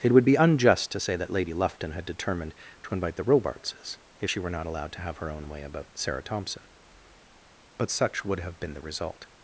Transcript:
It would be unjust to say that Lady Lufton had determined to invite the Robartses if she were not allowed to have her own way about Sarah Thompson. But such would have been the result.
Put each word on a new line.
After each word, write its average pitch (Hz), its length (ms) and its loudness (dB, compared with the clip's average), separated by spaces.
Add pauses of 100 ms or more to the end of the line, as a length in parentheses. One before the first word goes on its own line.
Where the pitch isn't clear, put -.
It 120 100 4
would 123 140 10
be 135 120 6
unjust 135 560 6
to 98 80 -4
say 92 160 -2
that 85 140 -4
Lady 87 240 0
Lufton 87 380 -2
had 82 140 -8
determined 85 480 -4 (300)
to - 100 -8
invite 87 220 -4
the - 80 -6
Robartses - 720 0 (220)
if 98 120 -4
she - 100 -4
were 90 120 -4
not 82 160 -6
allowed 78 260 -6
to 90 80 -14
have 85 180 -8
her 80 120 -6
own 76 180 -10
way 73 140 -10
about 73 320 -10
Sarah - 280 -6
Thompson. - 400 -8 (1120)
But 113 140 -2
such - 360 -2
would 95 160 -4
have 85 180 -10
been 80 140 -8
the 71 80 -12
result. - 460 -8 (160)